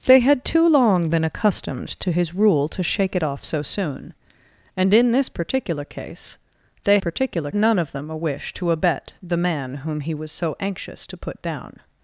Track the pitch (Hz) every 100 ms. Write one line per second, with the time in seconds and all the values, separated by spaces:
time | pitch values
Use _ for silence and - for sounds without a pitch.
0 | - 254 240 277 - 330 330 302 240 185
1 | 165 160 160 - 214 - - 127 80 -
2 | 185 170 165 175 214 151 143 - 175 -
3 | 190 180 151 139 - 151 147 - 175 131
4 | - - _ _ _ _ _ - 185 214
5 | 247 240 262 - - 262 - 147 143 -
6 | 73 170 - - _ _ _ _ - 202
7 | 175 - 262 175 143 202 220 208 160 139
8 | 151 156 160 135 - - 175 165 170 139
9 | - - 170 170 180 156 131 139 151 151
10 | 143 151 156 - 165 - 196 185 - -
11 | - 170 - - 170 147 - - _ _